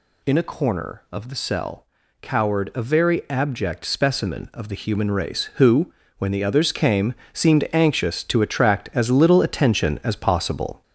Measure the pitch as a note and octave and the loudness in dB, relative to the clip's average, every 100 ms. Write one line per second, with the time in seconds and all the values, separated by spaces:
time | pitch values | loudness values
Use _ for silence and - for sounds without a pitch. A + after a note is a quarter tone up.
0 | _ _ - D3 E3 - C3+ F2+ - - | _ _ 0 0 -2 -2 -2 -2 -6 -12
1 | _ G#2+ A#2 C3+ - F#2 - - _ _ | _ -10 -8 -10 -4 -4 -4 -10 _ _
2 | _ _ - B2+ G#2+ G2+ G2 B2+ A#2 D#3 | _ _ -4 -2 0 -2 -4 -6 -2 0
3 | E3+ E3+ - C3 C#3+ B2 F#2 D#2+ - - | 2 0 -2 -2 -2 -2 -4 -4 -6 0
4 | C#3 - G2 A1+ - - G#2 G2+ - G#2 | 0 0 -4 -6 -10 -12 -10 -8 -4 -2
5 | G#2 G2 E2 - - - B2+ B2 F3+ _ | 0 -2 -4 -6 -8 4 6 6 0 _
6 | _ _ G2 G2 G2+ C3 F3 - C#3 G2+ | _ _ -4 -2 0 0 0 0 2 2
7 | G#2 - - - E3 D#3 - D#3+ D#3+ - | 0 -6 -16 0 2 4 2 2 2 0
8 | F2+ - - A#2 G#2+ - A#2+ G2+ - B2 | -4 -6 -2 0 0 2 2 2 -2 -4
9 | A#2 B2+ E3 F3+ - - C3+ G#2+ - C#2+ | 2 4 6 6 2 2 2 2 0 -2
10 | - G2+ - F2+ - C#2+ - - _ | -4 -2 0 0 -2 -4 -6 -8 _